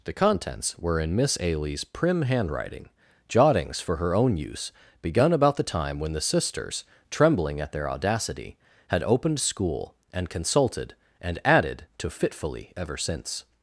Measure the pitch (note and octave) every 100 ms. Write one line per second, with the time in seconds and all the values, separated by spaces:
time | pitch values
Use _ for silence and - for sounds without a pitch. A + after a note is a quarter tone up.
0 | - - G3 G2 - A1+ - - E2+ E2
1 | D#2+ G2 C#3+ - F2 D#2 D2+ C#2+ - -
2 | E3+ F3+ C3 B2+ F2+ C2 G1+ - - _
3 | _ _ _ A2 D3+ A2+ C2+ - - D#2
4 | E2+ F#2 B2+ F2 A#1 - - _ - _
5 | E2+ E2 D3+ E3 C#3+ C#3 - F2 C#2+ D2
6 | D#2 D#2 - E3+ - - G1+ - - _
7 | _ - D#3 A#2+ D2+ D2 D2 D2+ D2 C2+
8 | F#2 A2+ - - G1+ - _ _ _ F2+
9 | - B2 D#3+ D3+ - - F2+ B1+ G1+ _
10 | _ F2+ F2+ F#2 E2 C#3+ B2+ - A#1+ -
11 | _ _ F2 F2 - D#3 D2+ C2 - -
12 | E2+ - - - D#2 A#1 - - E2+ C#2+
13 | - E2 - - - _